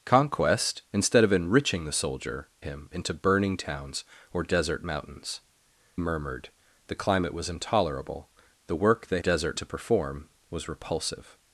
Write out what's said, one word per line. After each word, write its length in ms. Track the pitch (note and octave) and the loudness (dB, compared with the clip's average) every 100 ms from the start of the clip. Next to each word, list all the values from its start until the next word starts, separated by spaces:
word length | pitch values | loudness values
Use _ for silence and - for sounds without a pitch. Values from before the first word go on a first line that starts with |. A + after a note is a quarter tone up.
Conquest, 760 | - B2+ D3 - D2+ A#2+ - - _ | 6 6 6 2 2 2 0 -6 _
instead 320 | G#2 - B2 | 0 4 6
of 80 | G#2+ | 6
enriching 540 | F#2+ E2+ B2 C#3+ F#2 | 4 4 2 2 -4
the 60 | D#2 | -4
soldier, 580 | - D#2 C2 - C2 - _ | -2 -2 -4 -8 -8 -12 _
him 280 | - C#2+ D2 | -12 -12 -10
into 220 | F2 - | -8 -6
burning 440 | E2 F#2+ G2 G2 F#2 | 0 4 4 4 0
towns 480 | - D2 C#2+ C2 - - - | -4 -8 -8 -10 -12 -20 -6
or 100 | F2+ | -6
desert 420 | E2 F2+ D#2+ D2+ | 0 0 2 -4
mountains. 560 | E2+ D2 - - - - _ _ _ _ _ - | -4 -6 -6 -14 -12 -12 _ _ _ _ _ -6
Murmured; 540 | E2+ D#2+ C#2+ B1+ - _ _ _ - | -2 -2 -4 -10 -14 _ _ _ -12
the 80 | G2+ | -4
climate 380 | - F#2+ E2+ | 0 2 0
was 160 | E2+ E2 | -4 -6
intolerable; 800 | E2 - A2 F2 C2+ - - - _ _ _ - | -8 0 2 2 -2 -8 -12 -12 _ _ _ -6
the 80 | D#2+ | 2
work 320 | G#2 A2+ - | 4 2 0
they 140 | F2+ | 0
desert 420 | F2+ E2+ D#2 - | 2 2 0 -4
to 80 | |
perform 640 | - D#2 - A2+ C#2+ C#2+ D2 _ _ | -8 -10 0 0 0 -8 -12 _ _
was 200 | E2 - | -10 -8
repulsive. 720 | D#2 - D#2+ - - - _ _ | -10 -6 -4 -4 -8 -16 _ _